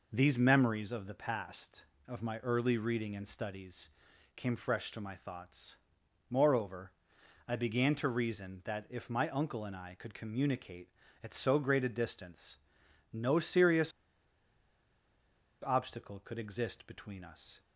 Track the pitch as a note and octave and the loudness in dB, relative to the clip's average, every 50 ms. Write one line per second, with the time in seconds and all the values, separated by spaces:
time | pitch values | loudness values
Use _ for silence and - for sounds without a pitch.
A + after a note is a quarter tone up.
0 | _ _ A2 A2 C3+ D3 C3+ A#2+ B2 C3 C3+ C#3 B2+ A#2 A2 G#2+ G#2+ F#2+ A#2+ A2 | _ _ 2 4 6 6 6 6 8 8 8 8 8 4 2 -2 -4 -6 -6 -6
1 | G2 F#2+ G#2+ - - - A2+ G#2 F#2 F2 - - - - - - - _ _ _ | -6 -8 -12 -8 -4 -4 -4 -4 -4 -8 -10 -12 -12 -12 -16 -20 -20 _ _ _
2 | _ - B2+ A#2 A#2 A#2 A2 A2+ - B2 A#2+ A#2+ A#2 B2+ B2 A2+ G#2+ A#2 A#2 A2 | _ -12 -8 -4 -4 -4 -4 -4 -2 0 0 4 4 4 4 4 2 0 0 0
3 | A2 G#2 G#2 G2+ G#2 - - - A#2 G2+ F#2+ G2 F#2+ F#2 F2 - - - _ _ | -2 -4 -6 -6 -6 -8 -6 -4 -6 -6 -6 -8 -12 -10 -10 -10 -10 -12 _ _
4 | _ - - - - _ _ - - B2+ A#2+ A2+ - - A#2 G#2 - - - A2+ | _ -20 -20 -20 -20 _ _ -4 -2 -2 -2 -2 0 0 0 0 0 -6 -8 -8
5 | G#2 G2 F#2+ F2 - G2+ F2+ F2 F2+ F2+ - - - - - _ _ _ _ _ | -8 -8 -10 -10 -12 -12 -12 -12 -12 -14 -14 -12 -12 -12 -14 _ _ _ _ _
6 | _ _ _ _ _ _ B2 C3 D3 D3+ C3+ A#2+ G#2 F#2 F#2 F2+ F#2+ - _ _ | _ _ _ _ _ _ 2 4 6 6 6 4 0 -2 -8 -12 -14 -14 _ _
7 | _ _ _ _ - - - - _ - A#2+ A2 A#2+ A#2 A2 B2 B2+ C#3+ D3+ C#3+ | _ _ _ _ -20 -20 -20 -20 _ -4 -2 0 0 0 2 4 4 4 4 2
8 | - C#3 A#2 A#2+ A#2+ A#2 G#2+ G2 G2 F#2 F#2+ F#2+ - - G#2+ G#2+ G2+ - B2 A#2+ | 0 0 2 2 0 0 -2 -4 -8 -10 -12 -8 -6 -4 -4 -4 -6 -6 -8 -8
9 | - - A#2 A#2+ C3+ - C3 C#3 D#3+ D#3 - A2+ G#2+ G2+ G2 F#2 F2+ F2+ F2+ _ | -6 -2 0 0 0 0 0 -2 -2 -2 -2 -6 -6 -6 -8 -8 -10 -12 -14 _
10 | - A2 - - A2+ A2 G#2+ B2 C#3+ C#3+ C3 A#2+ - - F2 F2 F2 _ _ _ | -12 -12 -12 -10 -10 -6 -2 0 0 0 0 -2 -6 -14 -14 -14 -14 _ _ _
11 | _ - _ _ - A2 - - - C3 C3+ D3+ C#3 C3 C#3 C3+ B2+ B2 G#2+ A#2 | _ -20 _ _ -12 -8 -6 0 2 4 4 4 4 4 2 2 2 0 0 0
12 | A#2 G#2+ - - G2 F2+ E2 - - - - _ _ _ _ _ _ _ _ _ | -2 -2 -2 -10 -12 -14 -14 -12 -14 -14 -14 _ _ _ _ _ _ _ _ _
13 | _ _ - A2 A#2 B2+ D3 E3+ D#3+ - - F3+ F3+ F3 E3 D#3+ D#3+ D#3 - _ | _ _ -8 -2 2 2 2 2 2 4 6 6 8 8 6 4 2 0 -2 _
14 | _ _ _ _ _ _ _ _ _ _ _ _ _ _ _ _ _ _ _ _ | _ _ _ _ _ _ _ _ _ _ _ _ _ _ _ _ _ _ _ _
15 | _ _ _ _ _ _ _ _ _ _ _ _ - D3 B2+ C3 - - - C3 | _ _ _ _ _ _ _ _ _ _ _ _ -2 2 2 2 2 0 -10 -10
16 | - - G#2 G2 _ - A#2 A#2 A2 G#2 G2 A2+ A#2+ G2+ - - - - G2 - | -10 -10 -14 -14 _ -8 -6 -6 -6 -6 -2 -2 -2 -2 -2 -8 -10 -16 -16 -12
17 | - A2 G2 F#2+ F2+ E2+ E2 - - - - - _ _ _ | -12 -12 -10 -10 -12 -14 -12 -12 -12 -12 -14 -16 _ _ _